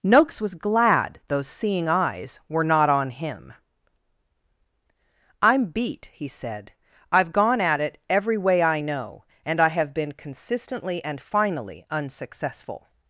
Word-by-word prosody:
Noakes 280 - +6
was 210 -3 -3
glad 210 +4 +3
those 140 -1 -1
seeing 185 0 -1
eyes 180 +2 -1
were 160 +1 0
not 155 -1 +4
on 140 -2 +2
him. 150 +3 -9 1.9
'I'm 235 +4 +6
beat,' 230 +8 -5
he 145 - -9
said. 105 -5 -8 0.4
'I've 180 -2 +5
gone 220 +6 +4
at 155 -5 +2
it 150 0 -3
every 210 +4 +2
way 185 -3 +3
I 160 -2 +3
know, 150 -3 -6 0.2
and 160 +2 -1
I 160 0 +7
have 160 -4 -2
been 150 -1 -3
consistently 180 - -5
and 150 -2 -6
finally 175 - -2
unsuccessful.' 145 -4 -6
165 Hz, 135 wpm, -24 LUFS, 150-205 Hz, 1.9 s, I